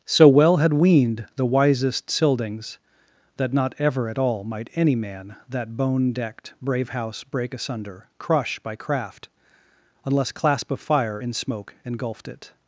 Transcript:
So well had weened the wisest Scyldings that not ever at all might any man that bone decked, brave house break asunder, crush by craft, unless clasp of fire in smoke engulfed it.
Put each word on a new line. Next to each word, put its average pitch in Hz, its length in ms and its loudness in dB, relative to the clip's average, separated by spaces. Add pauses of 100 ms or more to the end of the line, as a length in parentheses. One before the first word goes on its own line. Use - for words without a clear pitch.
So - 220 8
well 147 300 8
had 156 160 2
weened 139 640 4
the 131 100 -2
wisest 131 640 0
Scyldings 113 680 -2 (600)
that 123 160 -2
not 131 260 0
ever 135 300 0
at 110 80 -6
all 123 260 0
might 113 320 -8
any 160 200 2
man 101 400 -8 (140)
that 113 280 -8
bone 131 360 0
decked, 113 480 -10
brave 127 280 -2
house 113 340 -8
break 123 300 -6
asunder, 107 540 -10 (100)
crush - 420 -2
by 110 160 -8
craft, 117 540 -6 (760)
unless 135 260 0
clasp - 400 -2
of 131 80 -4
fire 113 420 -2
in 120 140 -6
smoke - 420 -8 (100)
engulfed 117 420 -8
it. - 260 -16 (160)